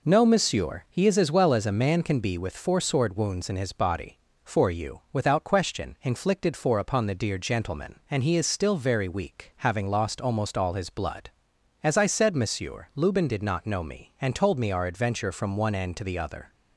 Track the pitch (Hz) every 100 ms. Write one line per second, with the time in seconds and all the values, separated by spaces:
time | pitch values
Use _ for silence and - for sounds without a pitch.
0 | 151 202 233 226 - 107 85 - _ -
1 | 202 196 151 175 180 117 104 101 135 170
2 | 165 139 104 87 92 - - 180 - 151
3 | 113 95 104 92 87 95 98 - 95 82
4 | - _ _ _ - 170 110 85 71 -
5 | _ 139 139 151 - 196 170 - 65 -
6 | 135 120 190 196 175 - 139 107 98 131
7 | 104 95 107 95 - 120 - 76 65 -
8 | _ 143 131 170 - - 202 190 127 113
9 | 92 95 85 - - _ 123 104 98 101
10 | 110 - 127 110 104 - 92 95 87 -
11 | 90 - - _ _ _ _ _ 156 175
12 | 202 - 220 156 107 - 71 53 - 139
13 | 180 196 156 104 104 87 110 98 78 64
14 | - _ 135 123 202 143 110 90 90 90
15 | 120 113 101 - 104 98 110 98 92 85
16 | 95 87 80 - - _ _